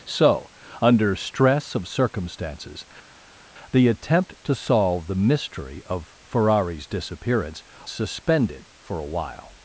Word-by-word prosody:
So, - - +3 0.3
under 110 -4 +5
stress 135 +7 +2
of 90 - -3
circumstances, 100 - -4 0.9
the 125 -1 +6
attempt 165 - +1
to 140 - +1
solve 95 -9 +1
the 95 - -4
mystery 115 +10 -1
of 90 -3 -7
Ferrari's 105 - +1
disappearance - - -4 0.3
suspended 155 -10 -1
for - - -8
a 75 - -8
while. 85 +2 -8
110 Hz, 110 wpm, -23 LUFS, 90-130 Hz, 0.9 s, the